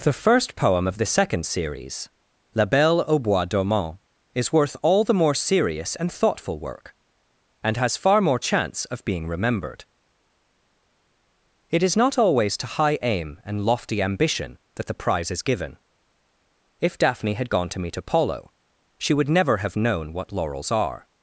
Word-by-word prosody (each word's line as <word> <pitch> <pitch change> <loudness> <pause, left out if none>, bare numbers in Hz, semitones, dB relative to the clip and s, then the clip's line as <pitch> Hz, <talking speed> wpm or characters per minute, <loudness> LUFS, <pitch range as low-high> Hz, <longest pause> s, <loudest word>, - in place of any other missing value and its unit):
The 150 - +3
first 245 - +3
poem 90 -1 +2
of 95 +2 -3
the 115 - 0
second 145 - +1
series, 80 -5 -5 0.5
La 110 -1 +4
Belle 155 - +4
au 155 -1 +3
Bois 100 -8 +1
Dormant, 95 -2 -1 0.4
is 125 +3 -1
worth 145 -3 +3
all 190 +7 +5
the 230 - +2
more 160 -7 +3
serious 85 - +1
and 170 +1 -3
thoughtful 220 - -1
work, - - -12 0.7
and 110 +1 0
has 125 -2 0
far 195 +2 +6
more 145 -11 +2
chance - - -1
of - - -9
being 85 -4 -4
remembered. 100 +6 -3 1.9
It 170 +3 +1
is 185 +1 +3
not 260 +4 +3
always 180 - +3
to 125 - -5
high 150 +4 +1
aim 85 -12 -3
and 105 0 -5
lofty 115 -2 0
ambition 100 +12 -1 0.2
that - - -7
the - - -4
prize - - -2
is - - -3
given. - - -3 1.0
If - - -1
Daphne 105 -1 +1
had 125 +3 -5
gone 90 -1 0
to 90 - -8
meet 85 -2 -6
Apollo, - - -1 0.5
she - - +1
would 150 0 +2
never 170 -6 +4
have 100 -2 -5
known 105 -8 -1
what 95 +4 -8
laurels 80 -8 -5
are. - - -2
115 Hz, 165 wpm, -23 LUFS, 95-155 Hz, 1.9 s, far